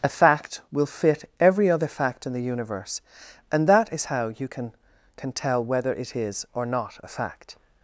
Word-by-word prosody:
A 140 - +3
fact 150 +1 +4
will 145 0 +1
fit 155 +1 +1
every 190 +3 +6
other 165 -2 +2
fact 130 -2 -3
in 130 - -5
the 125 - -4
universe, 120 -6 -5 0.5
and 155 +2 +2
that 210 -1 +7
is 160 - -1
how 120 -5 -2
you 110 +4 -8
can 120 -3 -9 0.4
can 130 -2 -8
tell 125 -3 0
whether 130 +2 -1
it 125 0 -9
is 105 -4 -3
or 120 0 -3
not 120 -3 -4
a - - -15
fact. - - -9
130 Hz, 190 wpm, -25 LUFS, 120-155 Hz, 0.5 s, that